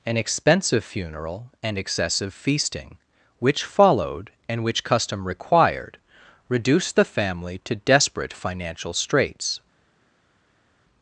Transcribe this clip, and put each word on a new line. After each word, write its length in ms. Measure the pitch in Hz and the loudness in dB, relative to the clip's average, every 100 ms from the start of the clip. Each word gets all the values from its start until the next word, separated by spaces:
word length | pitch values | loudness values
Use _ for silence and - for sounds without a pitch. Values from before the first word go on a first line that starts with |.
An 140 | - 113 | -2 -2
expensive 640 | 110 - - 185 - 117 | -2 0 2 2 2 0
funeral 680 | - 104 85 78 80 92 123 _ | -2 -8 -6 -8 -8 -10 -14 _
and 160 | 110 98 | -6 -6
excessive 560 | 95 - 85 - 98 | -4 -2 -2 -2 -6
feasting 640 | - - 147 - - 69 - _ _ _ _ | -4 -2 -2 -2 -6 -12 -20 _ _ _ _
which 260 | 123 147 | 0 0
followed 680 | - - 196 123 71 73 101 _ - | -2 6 6 6 0 -6 -12 _ -8
and 140 | 117 | -4
which 200 | 113 - | -2 -2
custom 440 | - 120 - 104 92 | 0 0 0 -6 -6
required 720 | 87 - 170 131 67 - - _ _ - _ _ | -8 2 4 4 0 -10 -18 _ _ -20 _ _
reduced 460 | 123 110 165 - | -2 2 2 2
the 100 | - | 2
family 540 | 196 - 101 87 87 92 | 2 0 -4 -4 -8 -10
to 160 | - | -6
desperate 580 | 110 - 139 - - 69 | -4 4 4 4 -2 -8
financial 600 | - 92 90 85 80 85 | -8 -8 -6 -8 -8 -8
straits. 680 | 85 - 143 92 - - - _ _ _ _ _ _ _ _ _ _ _ _ _ _ | -6 0 0 0 -4 -8 -8 _ _ _ _ _ _ _ _ _ _ _ _ _ _